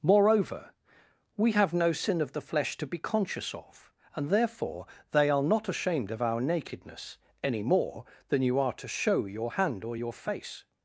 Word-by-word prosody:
Moreover 205 +1 +4 0.6
we 225 +3 +4
have 205 -5 +4
no 170 -1 +3
sin 170 +1 0
of 140 -3 -3
the 150 - -4
flesh 150 -1 -1
to 150 - -5
be 175 - -5
conscious 200 +3 -2
of, - - -15 0.2
and 145 +1 -3
therefore 230 +3 0 0.3
they 145 -1 +5
are 140 -1 +3
not 215 +6 +2
ashamed 160 - -1
of 110 +1 -5
our 115 0 +1
nakedness, 165 +5 -4 0.3
any 120 -6 0
more - - +1 0.2
than 135 - +2
you 125 +1 +2
are 130 -3 +1
to - - -12
show - - +1
your 110 +4 -5
hand 165 - 0
or 115 +1 -5
your 120 0 -5
face. - - -7
150 Hz, 185 wpm, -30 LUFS, 125-195 Hz, 0.6 s, they